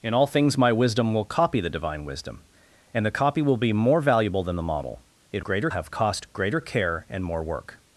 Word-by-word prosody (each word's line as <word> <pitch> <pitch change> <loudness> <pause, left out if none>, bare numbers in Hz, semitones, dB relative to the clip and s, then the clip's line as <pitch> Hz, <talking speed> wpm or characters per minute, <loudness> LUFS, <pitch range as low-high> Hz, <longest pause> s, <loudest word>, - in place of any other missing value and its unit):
In 115 0 -3
all 135 +4 +5
things 145 -1 +3
my 125 -2 +6
wisdom 115 -1 +2
will 110 -1 0
copy 165 -7 +1
the 85 - -3
divine 75 -3 -6
wisdom, 70 -1 -11 0.5
and 110 -2 0
the 110 - +1
copy 145 +5 +1
will 135 -3 +3
be 115 -1 +1
more 120 +10 +4
valuable 105 - +3
than 90 0 -4
the 85 - -4
model; 75 -6 -5 0.3
it - - -4
greater - - -1
have - - -6
cost - - -2
greater - - -1
care 85 -1 -2
and 95 -1 -6
more 85 -2 -4
work. 85 - -9
110 Hz, 220 wpm, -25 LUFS, 85-130 Hz, 0.5 s, my